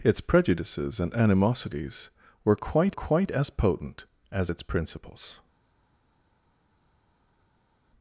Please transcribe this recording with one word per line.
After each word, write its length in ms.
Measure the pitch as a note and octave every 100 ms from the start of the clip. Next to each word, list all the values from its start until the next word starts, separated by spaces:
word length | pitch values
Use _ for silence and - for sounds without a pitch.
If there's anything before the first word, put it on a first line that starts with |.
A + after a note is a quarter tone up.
Its 160 | A#2 G2
prejudices 800 | - F3 F3 E2+ E2+ - C#2+ -
and 140 | F2
animosities 960 | A#2 A2 F#2+ G2+ B2 G#2+ D2 D2+ - - _ _ _
were 120 | -
quite 400 | G#2 - D3+ F#3+
quite 400 | - - D#3 F#3+
as 180 | C3 C#3
potent 560 | - G#2 D#2 C2+ - - _ _
as 220 | G2 F2
its 140 | E2+
principles. 800 | - F2+ D#2+ - - - - - _ _ _ _ _ _ _ _ _ _ _ _ _ _ _ _ _ _ _ _ _ _ _ _ _ _